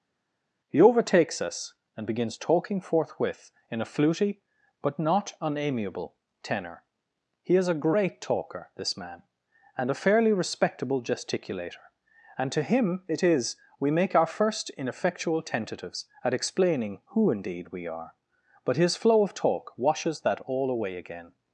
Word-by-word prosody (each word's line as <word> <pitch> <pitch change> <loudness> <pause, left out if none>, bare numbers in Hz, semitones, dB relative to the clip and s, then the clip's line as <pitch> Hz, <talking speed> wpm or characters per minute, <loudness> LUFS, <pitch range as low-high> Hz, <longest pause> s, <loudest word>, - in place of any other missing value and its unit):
He - - +5
overtakes 215 -9 +7
us - - -5 0.2
and 110 - -8
begins 115 0 -3
talking 175 +5 +1
forthwith 165 -6 -2 0.2
in 115 - -5
a 110 - -2
fluty, 195 +7 +1 0.4
but 145 0 -2
not 170 +5 +1
unamiable, 145 - -3 0.3
tenor. - - -6 0.6
He 180 - +3
is 185 -1 +3
a 175 - +3
great 165 +5 +1
talker, - - -4
this - - -2
man, - - -12 0.5
and 130 0 -2
a 140 - -2
fairly 215 +3 +5
respectable 170 -7 0
gesticulator, - - -6 0.5
and 130 - -2
to 155 - +1
him 185 - +1
it 160 +1 -2
is 160 -10 +3 0.2
we 140 +1 +2
make 180 +4 +2
our 165 0 +7
first 215 +6 -1
ineffectual 160 +4 -2
tentatives - - -6 0.2
at - - +1
explaining 130 - 0
who 220 -3 +3
indeed 90 -4 -6
we 90 -2 -8
are; 80 0 -10 0.5
but - - 0
his 175 +1 +4
flow 225 -2 +5
of 200 - -2
talk - - -1
washes 155 +1 0
that - - 0
all 130 0 -2
away 110 -7 -3
again. 85 -1 -13
160 Hz, 150 wpm, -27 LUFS, 130-185 Hz, 0.6 s, overtakes